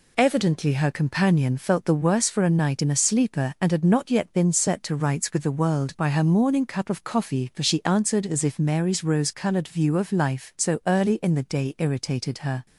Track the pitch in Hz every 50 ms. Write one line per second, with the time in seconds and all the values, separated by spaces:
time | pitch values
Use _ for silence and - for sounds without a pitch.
0 | _ _ _ - 247 269 - 247 202 180 156 - - 151 135 135 151 147 - -
1 | 151 139 - 160 190 196 175 151 135 127 127 135 - - 185 170 - - 160 147
2 | 151 165 190 226 233 - - 214 185 175 165 165 156 143 139 - 156 143 143 -
3 | - - 208 240 254 220 - 147 135 131 - _ 185 175 175 160 160 175 208 262
4 | 277 - 254 220 - _ _ 180 175 175 170 - - 196 175 - - - 156 143
5 | 151 147 139 143 - - - 156 147 156 135 143 160 165 156 143 139 135 - -
6 | 160 147 143 160 156 160 170 202 240 269 269 277 262 - - 196 190 - 190 -
7 | _ - - 233 - - 139 131 127 123 _ - 147 - 165 151 _ 165 185 214
8 | 208 - 226 208 196 196 160 147 156 147 - - 156 151 156 160 170 185 190 -
9 | 165 160 156 151 147 - - - - 196 190 185 156 - - 170 156 151 151 175
10 | 202 - 202 180 151 135 131 131 - - _ - - 180 165 - _ 185 185 190
11 | 196 208 220 - - 185 160 143 135 _ - 143 135 131 - - 165 147 139 131
12 | - - 139 127 - 143 123 - - 143 131 131 - _ _